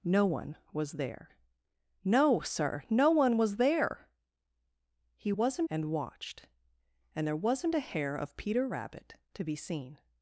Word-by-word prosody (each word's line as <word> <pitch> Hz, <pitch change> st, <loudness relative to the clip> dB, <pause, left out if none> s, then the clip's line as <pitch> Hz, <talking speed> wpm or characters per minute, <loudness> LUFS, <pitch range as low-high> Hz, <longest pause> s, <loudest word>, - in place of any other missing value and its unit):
No 200 Hz, +3 st, +4 dB
one 160 Hz, -4 st, -3 dB, 0.2 s
was 150 Hz, 0 st, -3 dB
there. 135 Hz, -7 st, -7 dB, 0.7 s
No, 255 Hz, +5 st, +5 dB
Sir, 145 Hz, -1 st, -2 dB
no 265 Hz, +7 st, +6 dB
one 270 Hz, -7 st, +5 dB
was 220 Hz, -3 st, +2 dB
there! 285 Hz, +5 st, +2 dB, 1.1 s
He 205 Hz, -, -3 dB
wasn't 215 Hz, -4 st, +1 dB
and 155 Hz, 0 st, -3 dB
watched, 150 Hz, -6 st, -6 dB, 0.7 s
and 155 Hz, 0 st, -1 dB
there 150 Hz, 0 st, -1 dB
wasn't 260 Hz, -, 0 dB
a 300 Hz, -4 st, 0 dB
hair 145 Hz, -5 st, -2 dB
of 145 Hz, 0 st, -7 dB
Peter 245 Hz, +5 st, -1 dB
Rabbit -, -, -8 dB, 0.2 s
to 195 Hz, -, -6 dB
be 155 Hz, -2 st, -3 dB
seen. 150 Hz, -3 st, -8 dB
190 Hz, 145 wpm, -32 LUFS, 150-250 Hz, 1.1 s, no